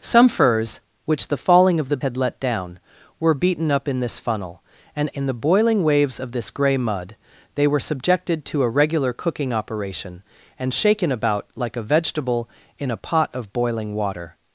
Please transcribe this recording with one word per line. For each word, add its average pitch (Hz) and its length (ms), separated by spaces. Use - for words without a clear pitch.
Some 240 260
firs, 113 500
which 156 220
the 143 100
falling 180 420
of 139 80
the 135 140
had 127 160
let 127 220
down 95 380
were 165 140
beaten 160 380
up 139 160
in 131 120
this 123 200
funnel, 98 420
and 151 180
in 139 120
the 135 80
boiling 196 500
waves 147 380
of 127 100
this 120 180
grey 139 280
mud, 104 400
they 147 120
were 143 140
subjected 160 640
to 143 180
a 120 60
regular 143 420
cooking 139 400
operation, 101 720
and 127 160
shaken 208 380
about 110 420
like 120 220
a 117 80
vegetable 123 680
in 139 100
a 113 80
pot - 380
of 113 180
boiling 113 440
water. 95 400